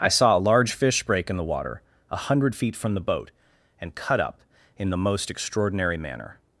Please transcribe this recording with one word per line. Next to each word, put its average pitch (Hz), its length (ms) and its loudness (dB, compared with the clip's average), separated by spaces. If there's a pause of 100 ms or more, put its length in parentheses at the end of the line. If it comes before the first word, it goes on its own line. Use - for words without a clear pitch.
I 95 40 2
saw 110 280 6
a 90 60 4
large 113 320 4
fish - 300 0
break 92 260 0
in 92 80 -2
the 87 60 -4
water, 69 400 -4 (260)
a - 60 -4
hundred 139 400 0
feet 113 200 -4
from 107 200 -2
the 95 60 -2
boat, 85 280 -4 (500)
and 82 140 -10
"cut - 260 -2
up" 73 220 -4 (340)
in 98 140 -2
the 92 80 0
most 98 320 0
extraordinary 95 680 -2
manner. 67 440 -10 (200)